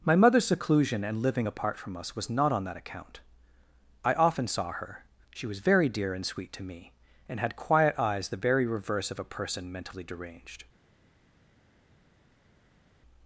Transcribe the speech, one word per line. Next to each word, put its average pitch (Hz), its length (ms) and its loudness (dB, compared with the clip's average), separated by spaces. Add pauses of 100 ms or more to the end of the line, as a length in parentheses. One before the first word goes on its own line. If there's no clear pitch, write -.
My 160 120 6
mother's 226 320 8
seclusion 147 560 2
and 110 180 -4
living 120 260 0
apart 104 320 -4
from 92 200 -10
us - 180 -10
was 104 140 -6
not 135 240 2
on 98 100 0
that 87 140 -8
account. - 420 -14 (800)
I 131 120 2
often 160 340 2
saw 87 240 -4
her: 92 320 -12 (260)
she - 160 -12
was 101 140 -8
very 175 300 4
dear 98 240 -2
and 92 120 -6
sweet - 280 -8
to 98 100 -12
me, 90 300 -14 (340)
and 123 120 -8
had 113 180 -2
quiet 156 420 4
eyes 104 300 0
the 104 80 -4
very 123 280 2
reverse 107 460 -2
of 98 80 -8
a 90 60 -8
person 92 480 -8
mentally 92 300 -10
deranged. 85 600 -12 (2500)